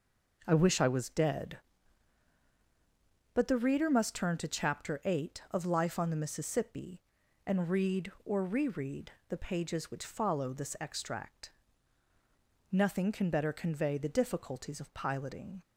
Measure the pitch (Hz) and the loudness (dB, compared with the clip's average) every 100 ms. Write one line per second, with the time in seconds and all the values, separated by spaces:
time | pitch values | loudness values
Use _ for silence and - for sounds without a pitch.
0 | _ _ _ _ - 160 175 - 135 127 | _ _ _ _ 4 6 6 6 4 2
1 | 120 - 156 139 - - _ _ _ _ | -2 0 0 0 -8 -12 _ _ _ _
2 | _ _ _ _ _ _ _ _ _ _ | _ _ _ _ _ _ _ _ _ _
3 | _ _ _ - 233 254 247 277 320 247 | _ _ _ 0 2 2 4 2 4 4
4 | 214 - 175 165 156 - 156 147 - 147 | 4 -2 -2 0 -4 0 0 0 -4 -2
5 | - 139 151 - - 190 175 170 170 - | 0 0 -2 -10 -4 -4 0 2 2 0
6 | 170 156 151 - - - 220 - 147 180 | 0 0 -4 -6 -2 -2 -2 -8 -12 -16
7 | _ _ _ _ - 190 170 196 190 190 | _ _ _ _ -2 0 2 2 2 0
8 | 185 - - 202 185 233 294 165 135 143 | -4 -12 -2 -2 0 0 -2 -2 -6 -8
9 | - - _ 175 - 175 170 165 - - | -12 -20 _ -8 -2 -2 -2 -4 -6 -10
10 | - - 214 151 131 139 143 - 156 - | -10 -2 0 0 -2 -4 -8 -6 -8 -8
11 | - 110 - _ - _ _ _ _ _ | -6 -8 -8 _ -20 _ _ _ _ _
12 | _ _ _ _ _ _ _ 190 202 - | _ _ _ _ _ _ _ 2 4 2
13 | 185 - 185 156 151 - 170 147 151 143 | 0 0 2 2 0 -2 -4 0 0 0
14 | 147 254 247 - - 131 - 143 147 - | 0 0 0 -2 -6 -8 -8 -10 -12 -6
15 | 135 135 135 - - 185 _ | -4 -2 -6 -10 -12 -14 _